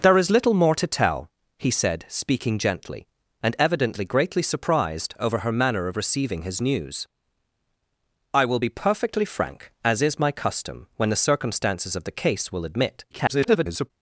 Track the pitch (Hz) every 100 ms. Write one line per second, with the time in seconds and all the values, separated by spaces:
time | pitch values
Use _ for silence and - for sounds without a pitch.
0 | 190 185 180 220 247 202 165 156 165 -
1 | 98 71 - _ _ _ 127 - 98 82
2 | - - - 135 123 107 104 90 - -
3 | - _ _ _ 113 - 156 160 120 104
4 | 98 127 180 180 170 156 - 156 85 80
5 | - - 117 107 117 113 131 107 90 98
6 | - 123 135 85 90 92 123 131 69 -
7 | - _ _ _ _ _ _ _ _ _
8 | _ _ _ 139 127 123 120 - 196 208
9 | 226 214 208 - 73 69 - _ 117 113
10 | 147 147 147 - - - - 62 - -
11 | 107 107 - 143 123 - 107 92 95 90
12 | - - 165 101 - 90 82 98 131 -
13 | - - 131 143 139 196 139 - 139 _